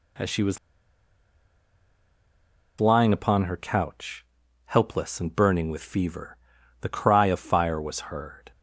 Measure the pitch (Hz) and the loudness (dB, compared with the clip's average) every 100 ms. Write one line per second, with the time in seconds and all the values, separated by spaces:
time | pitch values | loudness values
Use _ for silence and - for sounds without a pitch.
0 | _ - 95 - 101 95 _ _ _ _ | _ -10 -6 -2 -2 -2 _ _ _ _
1 | _ _ _ _ _ _ _ _ _ _ | _ _ _ _ _ _ _ _ _ _
2 | _ _ _ _ _ _ _ - 110 113 | _ _ _ _ _ _ _ 0 4 4
3 | 113 98 - 101 92 90 - 104 80 _ | 4 2 2 0 0 -6 -2 -2 -2 _
4 | - - _ _ _ _ _ 117 110 - | -18 -18 _ _ _ _ _ 0 2 -4
5 | 78 - 85 90 101 90 80 78 - 101 | -8 -8 -6 2 2 2 -2 -8 -6 -4
6 | 87 - - - _ _ _ _ - - | -4 -6 -16 -20 _ _ _ _ -10 0
7 | - 104 101 90 - 87 85 80 78 - | 4 6 4 0 0 0 2 -2 -6 -10
8 | - 78 71 - - _ | -12 -12 -12 -18 -20 _